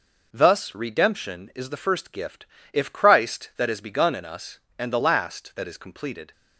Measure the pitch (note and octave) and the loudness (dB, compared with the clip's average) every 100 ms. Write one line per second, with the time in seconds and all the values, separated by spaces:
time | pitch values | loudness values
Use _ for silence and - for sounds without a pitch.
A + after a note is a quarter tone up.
0 | _ _ _ A2+ D#3+ G3+ - G2+ A#2 A2 | _ _ _ 6 6 6 -2 -8 -4 2
1 | G3+ G3+ - F2+ F#2+ - C3 C#3 - F#3 | 2 0 -10 -10 -12 -12 -10 -4 -2 -2
2 | - G2+ E2 - - - - D3 C3 - | -6 -8 -8 -10 -20 -20 -4 -4 -4 4
3 | G3+ D#3+ A2+ - - - A#2+ G#2 G#2 A2+ | 6 8 4 -8 -14 -4 -4 -2 -6 0
4 | E3+ G#2+ E2+ D#2+ - - _ - A#2+ A#2+ | 0 0 -10 -14 -16 -20 _ -10 -4 0
5 | D3 C#3+ F2 - - - F2+ E2 F#2+ - | 2 0 -2 -12 -16 -12 -12 -12 -18 -12
6 | D3 F2 D#2+ _ _ | -12 -10 -16 _ _